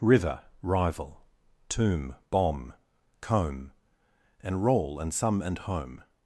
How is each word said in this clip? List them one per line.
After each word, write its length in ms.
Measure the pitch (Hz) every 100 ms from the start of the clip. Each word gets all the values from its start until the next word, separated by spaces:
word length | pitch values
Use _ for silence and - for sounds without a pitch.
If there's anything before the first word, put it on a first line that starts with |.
River, 440 | 113 120 87 65 - -
rival; 580 | 90 95 87 80 71 - - _ _ _ _
tomb, 460 | - 110 85 65 - _
bomb, 420 | 95 87 71 62 - _ _ _ _
comb; 500 | - 110 80 67 67 _ _ _ _ _ _ _
and 220 | 95 92
roll 340 | 110 123 73 73
and 140 | 80
some 300 | - 113 101
and 160 | 87 87
home. 440 | - 87 65 62 - _